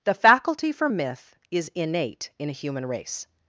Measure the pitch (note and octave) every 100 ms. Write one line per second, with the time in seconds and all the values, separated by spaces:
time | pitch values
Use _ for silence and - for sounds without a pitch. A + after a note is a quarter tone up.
0 | - F#3+ A3+ B3+ - D4+ D#4 C#4+ D4+ G3
1 | C3+ B2+ - _ _ F3 D3+ F3+ D#3+ E3+
2 | B2+ - - _ D3 C3+ D3 C3+ B2+ A#2
3 | - - - _